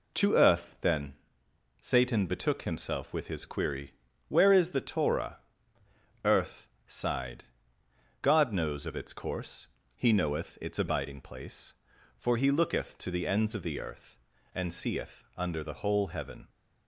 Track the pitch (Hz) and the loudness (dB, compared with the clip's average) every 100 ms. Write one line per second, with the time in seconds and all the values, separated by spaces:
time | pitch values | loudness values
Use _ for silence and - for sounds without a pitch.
0 | _ - 202 175 113 85 - - 92 78 | _ 0 2 6 6 6 -2 -2 0 0
1 | 71 - _ _ _ _ _ _ - 123 | -4 -12 _ _ _ _ _ _ 2 2
2 | 127 113 90 90 - 139 104 80 - 71 | 4 2 2 0 -2 -2 -4 -4 -2 -4
3 | 69 80 - 78 - - 82 69 71 _ | -4 -6 -4 -6 -4 -2 -2 -2 -8 _
4 | _ _ _ 147 196 196 170 135 - - | _ _ _ 4 6 6 4 -2 -4 -2
5 | 139 71 57 - _ _ _ _ _ _ | 0 0 -2 -10 _ _ _ _ _ _
6 | _ _ 104 104 87 - - _ _ - | _ _ 4 4 2 -10 -20 _ _ -4
7 | 87 69 64 58 - _ _ _ _ _ | -2 -2 -6 -10 -18 _ _ _ _ _
8 | _ _ 135 156 139 98 78 73 78 71 | _ _ 2 4 4 2 0 0 -4 -6
9 | - - 80 80 - - - _ _ _ | -8 -6 -4 -4 -6 -12 -14 _ _ _
10 | 120 107 78 73 - - 82 - 82 76 | 2 4 2 0 -4 -8 -8 -4 -2 -2
11 | 69 69 - 65 73 - - _ _ _ | -2 -10 -12 -12 -8 -8 -10 _ _ _
12 | _ _ 123 117 135 143 - 80 69 - | _ _ -2 2 2 2 2 0 -2 -8
13 | - 87 80 101 107 104 85 69 58 60 | -4 -2 0 2 0 -2 -4 -4 -6 -10
14 | - - _ _ _ - 90 - 123 78 | -20 -20 _ _ _ -6 -2 -2 -2 -2
15 | 60 - _ - 90 80 76 - 101 104 | -6 -14 _ -6 -4 -2 -4 -4 0 0
16 | 95 80 67 58 - _ _ _ | 0 -4 -8 -12 -16 _ _ _